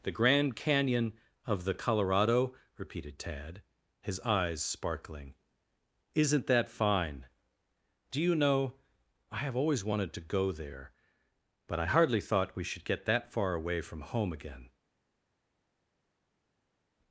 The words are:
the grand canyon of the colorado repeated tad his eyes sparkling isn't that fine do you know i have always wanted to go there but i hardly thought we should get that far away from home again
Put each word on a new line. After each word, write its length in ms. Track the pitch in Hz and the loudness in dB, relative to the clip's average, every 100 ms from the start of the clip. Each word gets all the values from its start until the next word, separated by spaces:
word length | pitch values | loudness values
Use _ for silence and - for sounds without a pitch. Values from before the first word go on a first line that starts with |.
the 80 | - | -6
grand 440 | 87 120 143 147 | 2 4 4 2
canyon 580 | 113 151 139 139 120 113 110 _ _ | -2 0 2 2 0 0 -4 _ _
of 180 | - 98 | -2 -2
the 120 | 90 | 0
colorado 800 | 90 - 110 95 95 107 123 127 - _ | -2 0 2 4 4 4 4 0 -6 _
repeated 440 | - 92 90 73 71 | -12 -8 -8 -10 -8
tad 420 | 85 71 71 92 _ _ _ _ | -8 -8 -10 -14 _ _ _ _
his 180 | - 95 | -8 -4
eyes 420 | 123 101 87 82 | 0 2 2 -2
sparkling 720 | - - 87 78 - 76 69 - _ _ _ _ _ _ _ | -6 -4 -4 -4 -8 -12 -12 -18 _ _ _ _ _ _ _
isn't 320 | 156 151 143 - | 0 2 2 4
that 220 | 123 98 | 2 2
fine 560 | - 104 98 82 69 67 _ _ _ _ _ _ _ _ | 0 2 2 0 -6 -14 _ _ _ _ _ _ _ _
do 120 | 139 | -2
you 120 | 170 | 0
know 460 | 165 143 135 131 - _ _ _ _ _ | 4 4 2 0 -6 _ _ _ _ _
i 100 | 107 | -6
have 180 | 135 120 | -2 0
always 260 | 151 131 | 0 0
wanted 300 | 101 107 92 | 0 0 0
to 80 | - | -6
go 320 | 80 98 98 | -2 0 0
there 400 | 80 73 67 67 _ _ _ _ _ _ _ - | -2 -8 -10 -16 _ _ _ _ _ _ _ -6
but 140 | 80 | -2
i 40 | |
hardly 360 | 85 156 156 113 | 2 2 4 2
thought 340 | - 104 92 | 2 0 0
we 80 | - | -4
should 220 | 87 92 | -6 -6
get 180 | - 95 - | -4 -2 0
that 260 | 117 - | -2 -2
far 220 | 117 95 | -2 0
away 260 | 85 82 85 | 0 -2 -4
from 180 | 78 82 | -4 -10
home 320 | 73 120 98 | -4 -2 -2
again 380 | 73 76 65 60 _ _ _ _ _ _ _ _ _ _ _ _ _ _ _ _ _ _ _ _ _ _ _ _ | -4 -10 -14 -18 _ _ _ _ _ _ _ _ _ _ _ _ _ _ _ _ _ _ _ _ _ _ _ _